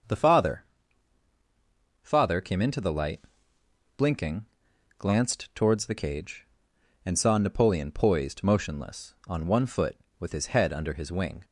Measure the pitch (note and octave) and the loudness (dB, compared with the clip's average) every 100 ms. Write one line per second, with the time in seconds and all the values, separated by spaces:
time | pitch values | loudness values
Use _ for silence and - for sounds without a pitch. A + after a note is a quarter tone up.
0 | - G#2+ D3+ E3 E2 B1 _ _ _ _ | -4 2 6 6 4 -4 _ _ _ _
1 | _ _ _ _ _ _ _ _ _ _ | _ _ _ _ _ _ _ _ _ _
2 | - D3+ A2 F2 - F#2 B2 - F#2 D2+ | 0 2 2 0 0 0 0 -2 -2 -2
3 | D2+ - - _ _ _ _ _ _ - | -4 -6 -16 _ _ _ _ _ _ -2
4 | D3 C#3+ D#2 A2 A2 _ _ _ _ _ | 0 0 -4 -6 -10 _ _ _ _ _
5 | G2 G#2 B2 - - - A2 G#2+ - A2 | 0 0 0 -4 -10 0 2 2 -2 -6
6 | D2+ D2 F2+ - _ _ _ _ _ _ | -4 -6 -10 -18 _ _ _ _ _ _
7 | F#2+ F2+ A2+ G#2+ G2 - A2+ E2+ D2 - | -4 0 2 2 0 4 2 2 -4 0
8 | A2 E2 C#2 - F#2+ G#2 - D2 - - | 2 2 -2 -2 2 2 0 -8 -10 -14
9 | - _ - E2+ E2 A2+ C3 - D2+ - | -20 _ -8 -6 0 0 0 0 -2 -4
10 | _ _ E2+ D2+ - B2 E2+ D2+ D#2 D#2 | _ _ -8 -8 0 2 2 -2 -6 -6
11 | D2+ F2+ F2 - - | -6 -4 -6 -8 -18